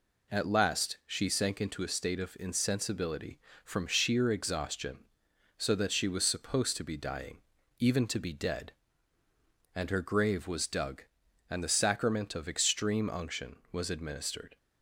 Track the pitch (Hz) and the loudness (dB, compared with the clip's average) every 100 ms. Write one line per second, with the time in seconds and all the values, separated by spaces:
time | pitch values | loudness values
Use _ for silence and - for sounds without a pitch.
0 | _ _ _ 101 87 107 95 - - - | _ _ _ -2 4 4 4 2 -2 -4
1 | - - 95 - 98 98 101 - 90 - | -8 -2 0 2 0 0 -4 -2 -4 -2
2 | 92 92 92 - 92 - - 101 - 92 | -2 -2 -4 -6 -6 -2 0 0 -2 -2
3 | 85 76 - - - - - 101 82 - | -2 -4 -8 -14 -20 -20 -6 -4 0 2
4 | - 117 123 104 - 85 73 - 69 64 | 4 4 4 2 0 -2 -2 -4 -6 -8
5 | - _ _ _ _ _ - 101 98 - | -18 _ _ _ _ _ 0 2 2 2
6 | 101 90 - - - 135 120 - 78 76 | 0 2 0 0 0 0 0 -2 -4 -4
7 | 65 67 - - _ _ _ _ 120 127 | -4 -6 -8 -14 _ _ _ _ 4 4
8 | 117 110 87 73 95 69 80 _ _ _ | 2 0 -4 -2 -2 -2 -8 _ _ _
9 | _ _ _ _ _ _ _ 90 85 95 | _ _ _ _ _ _ _ -4 0 0
10 | 85 101 107 92 85 80 - 90 69 65 | 2 4 4 2 -2 -4 -2 -2 -2 -6
11 | - _ _ _ _ 90 87 - 104 104 | -18 _ _ _ _ -4 0 4 4 4
12 | 120 110 107 - 80 - - - 104 107 | 2 2 -2 -6 -6 0 2 2 2 2
13 | 107 90 82 - 64 - _ 87 87 80 | 0 -2 -4 -6 -8 -12 _ -4 -2 -4
14 | 78 71 - - - - _ _ | -4 -4 -6 -6 -12 -18 _ _